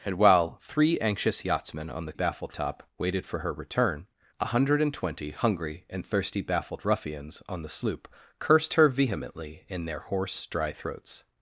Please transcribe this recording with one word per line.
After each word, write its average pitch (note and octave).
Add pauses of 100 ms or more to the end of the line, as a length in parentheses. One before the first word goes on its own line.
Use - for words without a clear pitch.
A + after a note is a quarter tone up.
And F#2+
while F2+
three D#3
anxious G#2+
yachtsmen D#2
on D#2+
the D#2
baffled -
top D2 (160)
waited F2+
for F2
her E2
return, D#2 (360)
a -
hundred C3+
and D3
twenty D#2+
hungry E2
and F#2
thirsty G2
baffled -
ruffians D#2
on F2
the D2+
sloop - (300)
cursed -
her D#3
vehemently D#2+
in F2
their D#2
hoarse, -
dry D#2
throats. - (180)